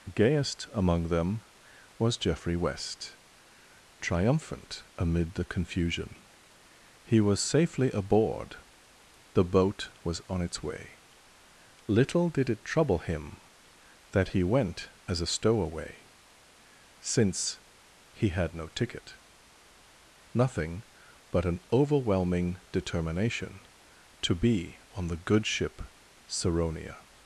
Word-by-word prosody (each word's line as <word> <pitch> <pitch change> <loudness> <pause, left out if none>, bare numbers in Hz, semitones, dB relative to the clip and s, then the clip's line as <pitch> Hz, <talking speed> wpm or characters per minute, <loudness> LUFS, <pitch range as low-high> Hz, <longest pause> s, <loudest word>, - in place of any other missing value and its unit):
Gayest 145 -4 +3
among 85 -5 +2
them 90 +6 0 0.6
was 115 +1 +3
Geoffrey 85 -3 -1
West, 85 -1 -4 0.8
triumphant 125 - 0
amid 85 0 0
the 90 - -2
confusion. 85 -2 -3 0.8
He 115 -1 +5
was 100 -2 +3
safely 145 -3 +3
aboard; 105 +1 +1 0.8
the 95 - +5
boat 95 +2 +2
was 85 0 -3
on 95 -1 -3
its 85 - -4
way! - - -9 0.8
Little 175 +8 +4
did 135 -5 0
it 115 -2 -2
trouble 160 -2 +3
him 75 -5 -7 0.7
that 95 -1 +2
he 95 - +2
went 90 - +1 0.2
as 85 -2 -1
a 85 - -2
stowaway, 110 +2 0 0.9
since 100 -6 +1 0.5
he - - 0
had 85 -1 -2
no 80 -1 -8
ticket; 80 - -6 1.2
nothing 105 -7 0 0.5
but 90 - +1
an 85 0 -2
overwhelming 95 -11 +3
determination 95 +4 -3 0.6
to - - +4
be 100 -2 +1
on 90 -3 -5
the 85 - -4
good 105 +6 +3
ship - - -1 0.5
Saronia. 85 -2 -2
95 Hz, 105 wpm, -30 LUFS, 85-115 Hz, 1.2 s, He